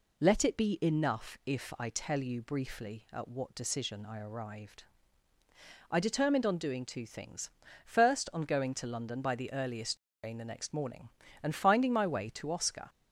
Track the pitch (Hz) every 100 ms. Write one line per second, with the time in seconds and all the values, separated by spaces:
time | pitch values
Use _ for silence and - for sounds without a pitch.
0 | _ _ 160 214 269 - 220 190 165 156
1 | 147 110 - - - 135 - - 117 -
2 | - 147 127 120 113 143 131 - 110 110
3 | _ 117 113 123 123 - 120 143 127 101
4 | 107 110 107 113 104 107 104 - - _
5 | _ _ _ _ _ - - - - 175
6 | 214 - 285 277 226 175 156 127 123 127
7 | 117 - - - - _ - - - -
8 | 240 277 - 165 156 143 131 135 123 117
9 | 117 123 131 120 123 135 131 120 110 -
10 | _ _ 110 113 113 113 - 151 135 -
11 | 117 _ - - 147 - 190 220 254 233
12 | 196 123 107 - 147 170 - - - _
13 | _